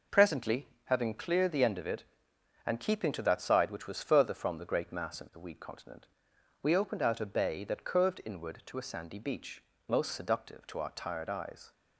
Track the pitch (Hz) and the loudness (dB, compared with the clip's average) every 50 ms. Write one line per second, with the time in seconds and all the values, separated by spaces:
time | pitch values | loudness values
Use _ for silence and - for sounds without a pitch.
0 | _ _ - 196 208 196 160 131 - 110 110 135 143 - - _ _ - 131 120 | _ _ 6 6 8 8 6 -2 0 0 0 0 -2 -10 -20 _ _ 0 2 2
1 | 123 113 107 - - - 170 185 185 180 160 143 127 113 101 92 80 87 101 - | 2 -2 -2 -4 -2 0 2 2 2 2 4 4 4 4 2 0 -2 -4 -4 -4
2 | - _ _ _ _ _ _ _ _ _ _ _ _ - 117 117 - - 214 214 | -6 _ _ _ _ _ _ _ _ _ _ _ _ -2 -2 -2 0 0 0 2
3 | - 151 139 - 104 101 90 - - - 110 95 87 87 104 98 - - 98 - | 0 -2 -2 2 2 2 2 2 4 4 4 4 4 2 -2 -10 -8 -8 -8 -10
4 | - - 156 147 127 - 95 - - 95 85 78 87 - 98 87 87 - - 87 | 2 6 6 6 6 4 0 -2 -2 -2 -2 -2 -4 -2 -2 -2 -2 -2 -4 -4
5 | 85 82 - - - - _ 82 87 90 78 _ - - - - - - - - | -4 -4 -6 -12 -14 -14 _ -12 -12 -12 -10 _ -12 -14 -14 -14 -16 -16 -16 -18
6 | _ _ _ _ _ _ _ _ _ _ _ _ - 147 165 185 202 - 208 170 | _ _ _ _ _ _ _ _ _ _ _ _ 0 0 2 2 0 -2 -2 0
7 | 143 120 113 - 113 101 - 107 98 90 80 85 101 98 107 - _ - - 180 | 0 0 0 0 -4 -2 0 0 0 0 -2 -4 -4 -6 -6 -6 _ 0 2 2
8 | 180 185 185 - - 110 98 85 82 82 82 - _ - - 131 123 - - 87 | 2 2 0 -4 -8 -8 -8 -6 -8 -8 -10 -10 _ -10 -10 -8 -8 -6 -8 -8
9 | 85 82 92 104 110 139 120 82 - - - - _ _ _ _ _ - 113 131 | -8 -8 -10 -8 -6 -6 -6 -6 -8 -14 -16 -16 _ _ _ _ _ 0 0 0
10 | 156 - - - 92 95 110 - - - - - _ - - 82 76 76 - - | 0 0 -6 -8 0 0 0 0 0 -16 -18 -16 _ -8 -6 -4 -4 -4 -6 -8
11 | - 87 87 82 80 92 101 95 82 - - - - - _ _ _ _ _ | -6 -4 -4 -4 -4 -4 -4 -6 -6 -8 -10 -14 -20 -20 _ _ _ _ _